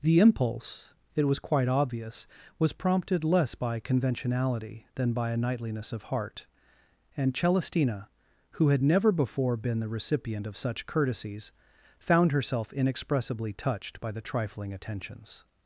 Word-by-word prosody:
The 165 +2 +7
impulse, 120 - +3 0.2
it 150 - +3
was 140 0 +3
quite 140 -3 +1
obvious, 125 -4 -1 0.3
was 160 -2 +2
prompted 185 -2 0
less 160 -4 +3
by 115 -2 -3
conventionality 125 -2 -1
than 125 -2 0
by 120 -1 -1
a 115 - -2
knightliness 115 -2 -3
of 110 - -6
heart, - - -5 0.7
and 130 -2 0
Celestina, 160 - +1 0.5
who 155 -3 +4
had 140 -2 +4
never 190 +10 +5
before 130 - 0
been 115 0 -2
the 110 - -4
recipient 110 -2 -2
of 105 - -9
such 125 -3 -2
courtesies, 110 -8 -2 0.5
found 170 -1 +5
herself 125 -5 -1
inexpressibly 130 -4 -1
touched 105 +2 -5
by 115 - -5
the 110 +2 -8
trifling 105 -3 -5
attentions. 100 0 -10
125 Hz, 140 wpm, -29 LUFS, 115-145 Hz, 0.7 s, The